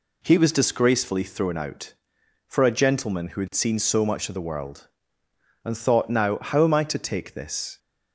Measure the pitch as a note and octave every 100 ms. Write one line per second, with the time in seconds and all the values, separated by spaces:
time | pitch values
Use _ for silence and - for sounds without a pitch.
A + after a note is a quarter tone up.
0 | _ _ - F3 D#3+ C#3+ B2+ - B2 B2
1 | - F#2+ F#2 - F#2 E2 D2 - - _
2 | _ _ _ _ _ - B2+ A2 C3+ C3+
3 | A2+ F#2 E2+ - F#2+ - A#2 A2 - A2
4 | G#2+ F#2 - F#2+ E2+ D2+ C#2 C#2+ _ _
5 | _ _ _ _ _ _ - A2 - A#2
6 | - A2+ G#2 G2+ - C#3+ D#3+ D3+ D3 -
7 | - F#2+ - - C#2+ - - - _ _
8 | _